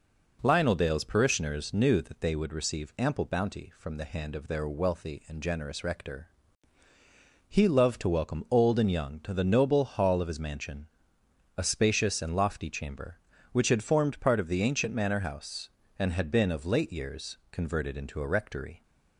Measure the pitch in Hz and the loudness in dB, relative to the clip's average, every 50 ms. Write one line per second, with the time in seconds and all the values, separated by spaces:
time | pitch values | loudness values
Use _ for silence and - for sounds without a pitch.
0 | _ _ _ _ _ _ _ _ - 123 151 175 160 127 98 78 87 80 78 76 | _ _ _ _ _ _ _ _ 2 4 4 6 6 4 4 4 4 2 2 0
1 | - - - 104 123 135 - - 82 73 73 76 73 - - 98 120 143 120 85 | -2 0 2 2 4 4 2 0 -2 -4 -4 -4 -6 -2 0 2 4 4 4 2
2 | 76 - - _ - 82 80 76 78 71 78 78 - - - 78 76 - _ - | 2 -2 -8 _ -2 -2 -2 -2 -4 -4 -4 -6 -4 -4 -4 -6 -8 -8 _ -4
3 | 120 147 143 - 85 - - 87 101 101 - 82 80 - - _ - 80 78 76 | -4 -2 -2 -2 -4 -2 -2 -2 -2 -4 -6 -10 -14 -14 -20 _ -10 -10 -8 -8
4 | 76 - - 82 78 76 73 76 73 - 82 76 76 73 71 73 90 90 85 - | -8 -8 -6 -8 -6 -6 -8 -10 -6 -4 -4 -4 -2 -4 -4 0 0 0 0 -2
5 | - 80 73 - _ - 80 80 76 87 85 80 76 71 73 - - 87 85 - | -8 -10 -10 -10 _ -12 -12 -6 -4 -4 -4 -4 -6 -8 -10 -6 -6 -6 -6 -6
6 | - - 69 67 80 _ _ _ _ _ _ _ _ _ _ _ _ _ _ _ | -8 -12 -12 -12 -14 _ _ _ _ _ _ _ _ _ _ _ _ _ _ _
7 | _ _ _ _ _ _ _ _ _ _ - 196 214 196 147 131 123 127 117 - | _ _ _ _ _ _ _ _ _ _ 4 4 4 6 6 6 6 4 2 0
8 | - 98 82 82 78 - 80 78 - _ 123 120 117 117 117 117 113 98 90 80 | 0 0 2 2 0 -2 -6 -8 -4 _ 4 4 6 6 4 4 4 4 2 0
9 | 73 67 76 78 - - 95 92 92 92 107 123 139 131 143 143 135 - - - | -2 -4 -8 -12 -8 -4 -2 0 2 4 4 4 4 4 4 2 2 0 0 0
10 | 98 95 92 90 90 82 82 76 78 73 73 71 - - 73 73 76 - _ _ | 2 2 4 2 0 -2 -4 -6 -6 -6 -6 -8 -10 -10 -10 -12 -14 -16 _ _
11 | _ _ _ _ _ _ _ _ _ _ _ - 87 - - - 110 110 104 - | _ _ _ _ _ _ _ _ _ _ _ -4 -4 -4 0 2 2 2 4 2
12 | 113 101 - - - 82 82 92 98 101 - - - 80 - - 78 71 69 67 | 0 -2 -2 -4 -4 -2 0 0 0 0 -2 -6 -10 -8 -8 -8 -8 -10 -10 -12
13 | - - - _ _ _ _ _ _ _ - 123 120 - 127 110 - - 156 151 | -14 -14 -16 _ _ _ _ _ _ _ 0 0 2 2 2 0 2 2 2 2
14 | 151 147 - - - 139 120 107 90 80 90 90 98 123 143 - - - - 117 | 2 0 -2 0 2 2 2 2 2 0 0 2 2 2 0 0 -2 -2 -2 -2
15 | 104 101 101 101 95 78 69 73 - - - - - - _ _ _ _ _ - | 0 0 0 -2 -2 -4 -6 -8 -14 -12 -12 -12 -14 -14 _ _ _ _ _ -2
16 | 98 90 85 95 87 76 113 117 107 90 85 76 73 85 107 151 - - 87 78 | -2 0 0 -2 -2 2 2 2 4 2 0 -2 -2 0 0 0 0 -2 -6 -6
17 | 67 69 71 69 - - - _ _ _ - - 85 80 85 80 69 69 67 71 | -6 -6 -8 -10 -12 -14 -14 _ _ _ -6 -4 -4 -2 -2 -2 -2 -2 -4 -6
18 | 69 69 - 78 71 71 90 107 - - - 69 69 73 87 - _ _ _ _ | -8 -8 -6 -6 -2 0 0 0 0 -2 -10 -8 -8 -10 -14 -20 _ _ _ _
19 | _ _ _ | _ _ _